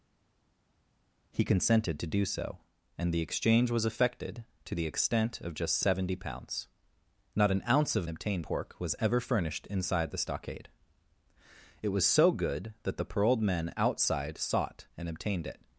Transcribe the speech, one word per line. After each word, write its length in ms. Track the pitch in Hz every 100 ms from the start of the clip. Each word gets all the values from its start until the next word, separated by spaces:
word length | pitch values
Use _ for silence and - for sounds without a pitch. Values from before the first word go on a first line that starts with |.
| _ _ _ _ _ _ _ _ _ _ _ _ _
He 100 | -
consented 560 | 107 98 - 113 101 78
to 80 | 82
do 180 | 101
so, 340 | 101 - - - _ _ _
and 160 | - 87
the 100 | 82
exchange 500 | 80 - 113 113 123
was 160 | 117 110
effected 580 | - 123 - 80 101 - _
to 100 | -
the 100 | 85
extent 560 | 80 - - 117 113 -
of 140 | 87
just 240 | 78 82 -
seventy 360 | 98 92 90
pounds. 520 | 92 78 60 - - - _ _ _ _ _ _
Not 160 | - 104
an 140 | 95 -
ounce 300 | 135 156 104
of 140 | 82
obtained 380 | 82 107 95
pork 340 | 78 78 - -
was 160 | 85 -
ever 220 | 107 120
furnished 460 | - 113 82 - -
inside 420 | 98 90 90 80
the 80 | 87
stockade. 520 | - 71 - 76 - _ _ _ _ _ _ _ - - - -
It 60 | 104
was 180 | 98 -
so 240 | - 175
good 420 | 113 82 73 110 -
that 160 | 98 -
the 80 |
paroled 380 | 82 - 107 123
men 280 | 107 87 82 -
outside 600 | 113 - - 76 73 80
sought 480 | - 110 71 - - -
and 100 | 85
obtained 380 | 80 107 95
it. 160 | 73 - _